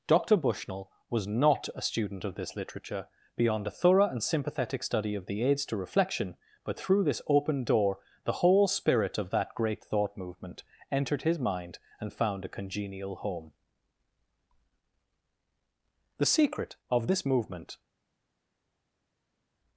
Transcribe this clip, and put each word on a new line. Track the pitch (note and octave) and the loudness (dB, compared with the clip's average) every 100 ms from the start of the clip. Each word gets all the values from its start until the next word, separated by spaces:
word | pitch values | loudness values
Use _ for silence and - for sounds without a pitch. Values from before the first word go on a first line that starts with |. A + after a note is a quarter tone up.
| - | 4
Doctor | E3+ - | 2 4
Bushnell | G#3 C3+ G#2+ - F#2+ F#2+ _ _ | 2 4 -2 -4 -8 -10 _ _
was | A#2 G2 | -2 0
not | A2 D3 C#3 - | 4 4 2 -2
a | - | -6
student | - - G2+ G2 | -4 -2 -4 -4
of | G2 | -6
this | F2+ F#2 | -4 -6
literature | G#2 F#2+ G2+ - G2+ F#2 _ _ | -6 -8 -10 -8 -8 -8 _ _
beyond | - A#2 G#2+ G2+ | 0 2 2 -4
a | |
thorough | - F3 F#3+ G3+ | 2 4 6 4
and | B2+ | 0
sympathetic | - D#3 C#3 - B2 C3 | 0 -2 -2 -4 -4 -4
study | - A2+ G#2+ | -2 -2 0
of | G#2 F2+ | -4 -4
'The | G#2 | 0
Aids | B2+ C#3+ - | 2 0 0
to | G#2 | -4
Reflection,' | F#2 G3 F#3 - F#2 - _ _ | 0 0 0 -2 -4 -6 _ _
but | - - | -8 -6
through | - G3 | 0 2
this | E3 A#2 - | 2 -2 2
open | C#3+ C#3+ C#3+ | 2 4 -2
door | A#2+ A#2 G2+ F#2+ _ _ | 2 4 4 0 _ _
the | - - | -4 2
whole | F3+ G3 G3+ | 4 6 4
spirit | - - B2 G2 - | 2 2 2 2 -2
of | F#2+ | 0
that | A2 G2 | 0 -2
great | - A2 G#2+ | -2 -2 -2
thought | - G#2 G#2 - | -2 -2 -2 -4
movement | F2+ F2+ F2+ F2+ - - - | -10 -8 -10 -12 -18 -20 -4
entered | C#3 C#3 C#3 | -2 0 0
his | D#3 E3+ | 0 0
mind | A#2 F2+ F2 - _ _ | 0 -2 -6 -14 _ _
and | G#2+ | -10
found | - A2+ G2 | -2 -2 -2
a | F#2 | -6
congenial | - G2 G#2 G2+ G2 G2 F#2+ | -8 -6 -6 -6 -6 -8 -6
home. | G#2 F2 D#2+ _ _ _ _ _ _ _ _ _ _ _ _ _ _ _ _ _ _ _ _ _ _ _ _ _ _ - | -6 -6 -10 _ _ _ _ _ _ _ _ _ _ _ _ _ _ _ _ _ _ _ _ _ _ _ _ _ _ -2
The | |
secret | D3 - D4 - F#2 - _ | 2 4 2 0 -8 -10 _
of | B2 A2+ | 0 2
this | - C3+ | 0 2
movement | C3 G#2+ F2 - - _ _ _ _ _ _ _ _ _ _ _ _ _ _ _ _ _ _ _ | 0 0 -10 -12 -20 _ _ _ _ _ _ _ _ _ _ _ _ _ _ _ _ _ _ _